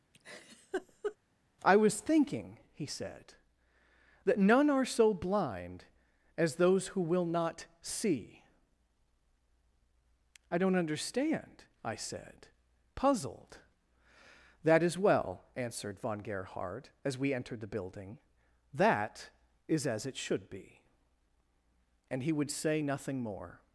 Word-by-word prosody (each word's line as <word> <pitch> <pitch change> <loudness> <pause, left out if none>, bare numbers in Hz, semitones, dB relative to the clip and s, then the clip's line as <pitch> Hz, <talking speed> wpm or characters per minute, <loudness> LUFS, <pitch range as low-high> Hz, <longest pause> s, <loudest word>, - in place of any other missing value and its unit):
"I 185 - +9
was 210 0 +5
thinking," 305 +3 +1 0.2
he - - -8
said, - - -10 0.9
"that - - +3
none 235 +9 +7
are 265 -2 +3
so 220 -2 +5
blind 125 - -3 0.5
as 165 +1 +1
those 185 +1 +4
who 195 - -2
will 180 +1 +1
not 165 -1 -2 0.2
see." - - -3 2.1
"I 175 - +1
don't 190 0 +3
understand," 180 - -2 0.2
I - - -5
said, - - -10 0.4
puzzled. 270 -4 -1 1.0
"That 160 +1 +7
is 175 -1 +1
well," 140 - +2
answered 120 -6 -6
Von 105 0 -5
Gerhard, 100 -3 -8
as 140 -2 -3
we 140 +1 0
entered 125 -2 -7
the 110 -3 -11
building. 95 +1 -9 0.5
"That - - +2 0.4
is 155 -2 +1
as 110 -6 -3
it 135 - -8
should - - -3
be." - - -17 1.3
And 130 0 -4
he 165 - 0
would 145 -2 -1
say 155 0 0
nothing 135 -2 -4
more. 105 -6 -10
160 Hz, 115 wpm, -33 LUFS, 125-190 Hz, 2.1 s, I